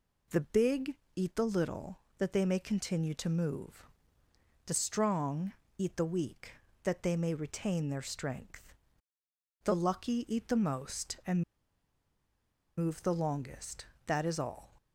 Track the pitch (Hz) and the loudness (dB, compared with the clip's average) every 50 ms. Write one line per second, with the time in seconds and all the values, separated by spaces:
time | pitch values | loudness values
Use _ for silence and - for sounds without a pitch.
0 | _ _ _ _ _ _ - 170 147 - - 214 233 247 277 277 262 285 277 _ | _ _ _ _ _ _ 0 0 0 4 4 6 6 6 4 2 -2 -6 -8 _
1 | _ _ _ - 185 185 _ - 226 226 202 180 165 - - - - - 190 - | _ _ _ -2 -2 -2 _ 0 0 2 2 2 2 2 -2 -6 -8 -10 -14 -14
2 | _ _ _ _ 196 185 - 196 190 185 185 185 - - 220 190 - - 185 165 | _ _ _ _ -2 2 2 2 4 4 2 0 0 0 -2 -2 0 0 0 0
3 | 160 156 151 - - 175 165 170 170 151 - - - - - - - - - _ | 0 0 -2 -2 -2 0 2 2 2 0 -2 -4 -8 -12 -16 -20 -20 -20 -20 _
4 | _ _ _ _ _ _ _ _ _ _ _ _ _ - - - - - - 214 | _ _ _ _ _ _ _ _ _ _ _ _ _ -4 -2 -2 -2 -2 2 2
5 | 214 214 196 165 151 139 143 156 180 196 - _ _ _ _ - 190 175 - - | 4 4 4 2 2 0 0 -2 -2 -4 -6 _ _ _ _ -2 -2 -2 2 0
6 | 165 160 175 185 156 113 - _ - - - - _ _ _ _ - 196 175 - | 0 2 2 0 0 -2 -4 _ -18 -20 -20 -20 _ _ _ _ -2 -2 -2 0
7 | - 180 170 170 170 165 165 147 156 143 - - - 208 180 170 151 143 139 135 | 0 0 2 2 2 0 0 -2 -4 -6 -8 -4 -2 0 0 0 0 0 -2 -4
8 | 131 - - - - 143 127 127 - - - - - - - _ _ _ _ _ | -4 -8 -8 -4 -4 -4 -4 -4 -10 -16 -20 -20 -20 -20 -20 _ _ _ _ _
9 | _ _ _ _ _ _ _ _ _ _ _ _ _ - 180 175 170 185 185 - | _ _ _ _ _ _ _ _ _ _ _ _ _ 0 2 4 2 0 0 0
10 | - - 240 240 - - 220 233 - - 247 233 208 156 135 127 135 - - - | -2 -2 -2 -2 -2 -2 -4 -4 0 0 2 2 2 2 0 -2 -6 -8 -8 -10
11 | - - - - _ - 180 175 170 _ _ _ _ _ _ _ _ _ _ _ | -8 -10 -12 -10 _ 0 0 0 0 _ _ _ _ _ _ _ _ _ _ _
12 | _ _ _ _ _ _ _ _ _ _ _ _ _ _ _ - 170 165 156 - | _ _ _ _ _ _ _ _ _ _ _ _ _ _ _ -2 -2 -2 -2 0
13 | - 190 170 165 160 151 143 143 131 135 - - - - - - - - - _ | 0 0 2 2 0 0 0 -2 -4 -8 -10 -12 -12 -12 -12 -14 -16 -20 -20 _
14 | _ - 156 151 151 170 160 160 131 123 - - - - - - _ _ | _ 0 0 0 2 0 0 0 -2 -4 -6 -10 -18 -20 -20 -20 _ _